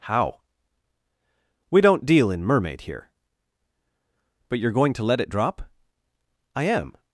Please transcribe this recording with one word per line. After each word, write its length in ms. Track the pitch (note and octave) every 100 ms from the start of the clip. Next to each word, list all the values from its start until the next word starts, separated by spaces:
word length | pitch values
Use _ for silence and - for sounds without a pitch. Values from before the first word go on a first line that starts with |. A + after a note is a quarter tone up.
"How?" 400 | - A2+ E2+ - _ _ _ _ _ _ _ _ _ _ _ _ _
"We 120 | F3+
don't 240 | G3+ F#3
deal 260 | C3+ D#3+ G#2+
in 120 | F2+
mermaid 380 | F#2 C3+ E2+ C2+
here." 300 | - C2 - _ _ _ _ _ _ _ _ _ _ _ _ _ _
"But 100 | B2
you're 120 | A#2
going 220 | A2 C#3+
to 100 | A#2
let 180 | A2 B2
it 100 | E2+
drop?" 400 | G2+ B2+ - - _ _ _ _ _ _ _ _
"I 80 | C#3
am." 320 | E3 A#3 D2+ _ _